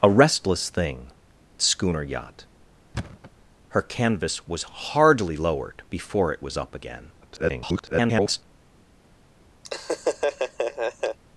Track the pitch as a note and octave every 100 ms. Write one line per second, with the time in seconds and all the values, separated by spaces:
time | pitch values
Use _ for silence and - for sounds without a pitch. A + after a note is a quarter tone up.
0 | G2+ G2+ D3+ - G2 G2 - - E2 B1+
1 | B1 - _ _ _ - - - F#2+ E2+
2 | C#2+ B1+ - - - - - - - -
3 | - - - - - - - G#2 - -
4 | A#2 G2+ D#2+ - - E2+ - - - D3
5 | D#3 C3+ F2+ D2+ E2 C#2+ G#1 - - F2
6 | - G#2 E2+ - C#2 D2 C#2 D2 A#1+ A#1
7 | - - - - E2 C2 - F2 - -
8 | A#2 A2 G2+ - - - _ - - -
9 | _ - _ _ - - - - - D#3
10 | E3 - D3 - C3 - A#2+ - A2+ -
11 | A2+ - -